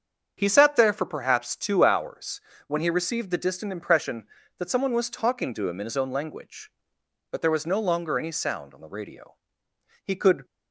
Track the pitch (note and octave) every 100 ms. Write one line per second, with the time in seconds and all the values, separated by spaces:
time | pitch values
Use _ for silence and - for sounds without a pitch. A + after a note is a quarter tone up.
0 | _ _ _ _ G3+ C#4+ D4 D4 A3 G3+
1 | F3+ D3 B2 B2+ - - - G3 B2 F#2+
2 | D2+ - - - _ - _ D3+ E3+ E3+
3 | - A#3 G3 F3 F3+ F3+ G#3 F3+ - D#3+
4 | - A#2 - - _ _ F3 B3 C4+ -
5 | - - A3+ B3+ C#3+ A2 F#2+ F2+ A2 C3+
6 | C3 C3 D#3 - - - - _ _ _
7 | _ _ _ C#3 D#3+ D#3 D#3 G3+ G3+ E3+
8 | E3 C3 D#3+ D#3 D3 F#2+ C#2+ C2+ D#2 G2+
9 | F2+ B1 - _ _ _ _ _ _ _
10 | - F#3+ G3 D3+ C3 _ _